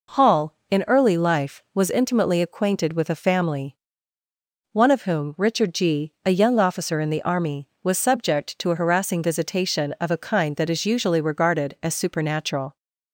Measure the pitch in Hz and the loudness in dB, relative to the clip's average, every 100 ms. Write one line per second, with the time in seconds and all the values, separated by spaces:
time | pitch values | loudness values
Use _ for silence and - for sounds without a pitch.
0 | _ - 262 160 156 _ _ 196 - 262 | _ 2 4 4 0 _ _ -2 2 4
1 | 247 170 170 160 143 - _ 190 185 - | 4 2 2 0 -2 -10 _ -2 0 0
2 | 254 233 180 175 175 - 202 196 160 165 | 0 2 2 0 -2 -2 -2 0 -2 -2
3 | 156 160 190 185 170 143 139 _ _ _ | -4 0 0 2 0 -4 -8 _ _ _
4 | _ _ _ _ _ _ _ 208 247 269 | _ _ _ _ _ _ _ 2 4 4
5 | 190 160 147 147 208 - 208 - 175 147 | 2 -2 -4 -2 -2 2 -2 0 0 0
6 | 151 _ 190 185 226 240 185 180 - 156 | -4 _ -2 2 4 4 2 0 -4 -2
7 | 156 156 - 180 165 143 143 _ 180 185 | -2 -2 -2 -2 -2 -6 -12 _ -2 0
8 | - 262 - 147 - - 180 165 170 180 | 0 0 0 -2 -4 -6 -4 -2 0 0
9 | 196 170 165 160 160 190 185 - 147 - | 0 -2 -2 -2 -4 -2 -2 -2 -4 -4
10 | 165 170 - 208 156 151 160 165 202 240 | -4 -4 -2 -2 0 -2 -2 -2 -2 0
11 | 196 165 156 151 170 160 143 - 165 - | 0 0 -2 0 0 0 -4 -6 -6 -4
12 | 180 - 156 151 - 143 135 _ _ _ | -4 -2 -4 -4 -4 -6 -6 _ _ _
13 | _ | _